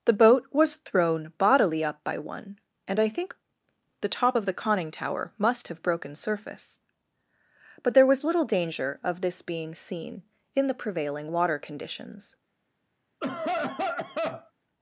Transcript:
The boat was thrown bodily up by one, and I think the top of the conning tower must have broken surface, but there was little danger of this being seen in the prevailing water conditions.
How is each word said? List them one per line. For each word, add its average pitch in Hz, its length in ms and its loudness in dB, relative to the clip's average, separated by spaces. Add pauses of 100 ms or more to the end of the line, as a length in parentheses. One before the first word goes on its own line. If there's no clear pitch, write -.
The 233 80 4
boat 220 380 8
was 302 260 2
thrown 165 600 0
bodily 196 460 4
up 151 220 -4
by 143 140 -4
one, 196 400 -12 (280)
and 196 140 0
I 220 80 2
think 349 260 -6 (640)
the 202 100 -4
top 254 280 0
of 214 100 0
the 190 80 -2
conning 180 380 -2
tower 143 460 -6
must - 320 0
have 165 140 -10
broken 165 340 -2
surface, - 640 -8 (1000)
but 233 120 0
there 262 140 10
was 269 180 4
little 330 200 2
danger 165 600 -2
of 180 160 -4
this 180 200 -2
being 160 320 -8
seen 165 500 -8 (320)
in 277 120 2
the 262 80 -2
prevailing 151 560 -6
water 170 280 2
conditions. - 760 -12 (2500)